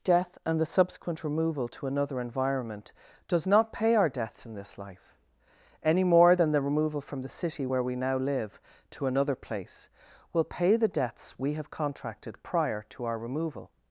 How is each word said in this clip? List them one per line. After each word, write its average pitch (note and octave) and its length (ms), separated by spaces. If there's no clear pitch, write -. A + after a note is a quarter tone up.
Death F3+ 440
and D#3+ 120
the D#3 60
subsequent - 580
removal D#3 440
to - 180
another C#3 340
environment B2 720
does E3 180
not G#3+ 260
pay A3+ 220
our G3 160
debts A#2+ 380
in A2+ 80
this G2+ 240
life, G2 360
any E3+ 200
more F3 320
than E3 200
the D3 80
removal D3+ 400
from C3+ 200
the B2+ 80
city D3+ 380
where B2+ 180
we B2+ 140
now C3 220
live C3 420
to - 160
another C3+ 280
place - 540
will E3 100
pay F3+ 320
the A3 120
debts - 500
we C#3 160
have D3+ 160
contracted C3 720
prior B2+ 480
to B2 160
our A#2 120
removal. B2+ 520